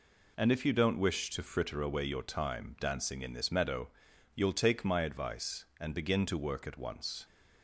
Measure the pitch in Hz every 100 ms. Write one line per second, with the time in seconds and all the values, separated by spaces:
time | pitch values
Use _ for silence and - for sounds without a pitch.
0 | _ _ - - 113 127 147 120 117 69
1 | 95 - - - 82 - 82 73 73 71
2 | 71 67 - - 71 60 55 65 69 67
3 | - 67 64 60 - 90 78 64 62 -
4 | - - - - 98 92 117 117 98 90
5 | 80 67 64 55 - - - _ 78 76
6 | 80 95 95 85 71 67 76 71 60 -
7 | - - - - - -